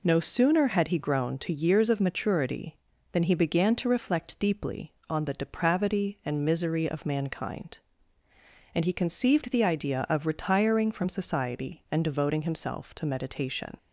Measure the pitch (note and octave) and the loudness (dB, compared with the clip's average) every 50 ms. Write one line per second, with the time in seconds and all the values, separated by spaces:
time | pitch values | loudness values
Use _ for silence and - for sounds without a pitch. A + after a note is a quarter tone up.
0 | - F3+ E3 E3 - - - - B3 C#4 D#4+ E4 D4 B3 - F3+ D#3+ D#3 F3 D3+ | 2 4 2 2 2 0 2 4 4 6 6 4 2 2 2 0 0 2 0 -2
1 | - D#3 C#3 C3+ B2 B2 C3 C3 - - D#3+ C#3+ D#3 E3+ F#3 G#3+ A3 A3 A3+ G3+ | 0 0 0 0 0 -2 -4 -6 -4 -6 -4 0 2 4 4 4 4 2 2 2
2 | G3 F#3 - - - G#3+ G3 E3 C3+ B2 B2+ - - D#3+ - _ _ _ _ _ | 2 0 0 -2 -2 0 0 0 0 -2 -4 -6 -8 -12 -14 _ _ _ _ _
3 | _ _ - F3 E3+ D#3 F3+ D#3 E3+ D#3+ - E3+ F#3 G#3+ A#3 - - A#3+ A#3+ A#3 | _ _ -2 0 2 2 4 2 2 2 4 2 4 4 2 2 2 0 0 0
4 | - - F#3 D#3+ - - - _ G3+ G3+ G3+ G#3 - - - - - - _ _ | 0 -2 -2 -2 -2 -6 -4 _ 0 0 0 0 -4 -6 -6 -8 -10 -14 _ _
5 | _ - D#3+ D#3 D#3 C#3+ C3+ - C#3+ - - - F3 E3 F3 F#3 G#3 G3+ G#3 G3+ | _ -4 -4 -2 -2 -2 -4 -6 -8 -8 -6 -2 0 0 2 2 0 0 0 -2
6 | G3+ G3+ G#3 _ _ D3+ D3 D3 D3 D3+ E3 E3 F3 E3 E3 E3 D#3+ - - - | -2 -4 -6 _ _ -4 -2 0 2 0 0 0 0 -2 -2 -2 -2 -2 -4 -4
7 | - D3 C#3+ C#3 C#3 C3+ - - A#2 - - - - E3+ - - _ _ _ _ | -4 -4 -2 -2 -4 -6 -6 -8 -8 -8 -8 -10 -10 -12 -14 -16 _ _ _ _
8 | _ _ _ _ _ _ _ _ _ - - - - _ - E3 D#3+ F3 - - | _ _ _ _ _ _ _ _ _ -20 -20 -20 -20 _ -2 0 0 0 0 0
9 | F#3 E3+ - - - B3 C#4 D4+ - - - A#3+ A3 F#3 E3 D3 - C#3+ C3+ C3 | 0 0 0 2 4 4 4 4 2 0 0 2 2 2 2 0 -2 -2 -2 -2
10 | - - D#3+ D3 D3+ D#3 D#3 - - - F#3+ G3 G#3+ A3 A3 A3 A3 A3 - - | 0 0 0 0 0 -2 -4 -2 0 2 4 4 4 4 4 2 2 0 0 -2
11 | F#3+ F#3 - - F3+ - - C#3+ C3 B2 B2 - C3 B2+ - - _ _ - D#3 | -2 -2 -2 -4 -2 -2 -2 -2 -2 -2 -4 -6 -8 -8 -8 -14 _ _ 0 0
12 | E3 D#3 C3+ D3 C#3+ C#3+ D#3 D#3 D3 D#3+ D#3+ - - C3+ B2 - - - - - | 0 0 0 0 0 2 0 0 0 -2 -4 -2 -4 -4 -6 -6 -10 -12 -10 -6
13 | - D3+ C3+ C3 C3 C3 - - C#3 B2+ - - G1+ G1+ - - _ _ | -4 -4 -2 -4 -6 -6 -4 -4 -4 -4 -4 -6 -8 -10 -12 -16 _ _